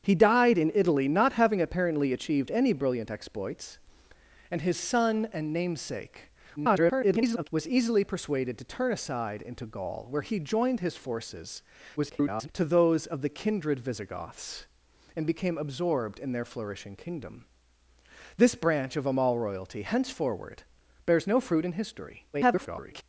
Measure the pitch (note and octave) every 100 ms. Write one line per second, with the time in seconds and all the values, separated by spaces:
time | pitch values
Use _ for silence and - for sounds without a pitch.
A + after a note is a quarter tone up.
0 | - F3+ G#3 A#3+ A#3+ F#3+ D#3 G3+ F3+ C#3+
1 | C3+ E3+ B3+ A#3 A3+ G3+ D#3+ F3+ F3+ D3+
2 | C#3 B2 - D3 B2 A3+ C4 C#3+ C#3 B2
3 | G#2+ G#2+ - G#2+ G2 - - - - -
4 | _ - _ - - F3 E3+ E3+ - A#3+
5 | A#3 A3 A3 D#3+ D#3 E3 F3+ D#3 - A2
6 | - - - _ - - D3+ F#3+ E3 C4
7 | G#3+ F#3+ B3+ A3+ - D#3+ D#3 B3+ A#3 A3
8 | G3 F3+ - C3+ B2+ A2+ B2 - B3+ G#3+
9 | - B2 A2+ G#2 - A#2+ A2 G#2 F2+ F#2
10 | A#2 D3 - G#3 D3 A3 B3+ B3 F3 -
11 | C3 A2+ - F2+ E2 - _ - - -
12 | D3 - C#3+ - D3+ - D#3+ F3 E3+ D#3+
13 | - D3+ C#3+ - G#3+ G#3+ D3+ C3+ B2 G#2+
14 | G2 F2+ E2 - - - - _ _ _
15 | _ - D#3+ D#3+ F#3 E3 D3+ C3 F3 C#3+
16 | A2 G2+ C#3 B2 A#2+ A#2+ G#2 G2 G#2 G2
17 | - E3+ E2+ A2+ - _ _ _ _ _
18 | _ - - - A#3+ - E3 D3+ C3 D3+
19 | C3+ C3 B2+ A#2+ G#2+ F#2+ F#2+ - F#2+ A#3+
20 | C4 - C#3 G2+ - - - _ _ _
21 | - E3 G3 A#3+ - D#3+ F3+ E3+ G#3+ -
22 | D2+ - _ C#3+ B3 G#3 - E2+ - -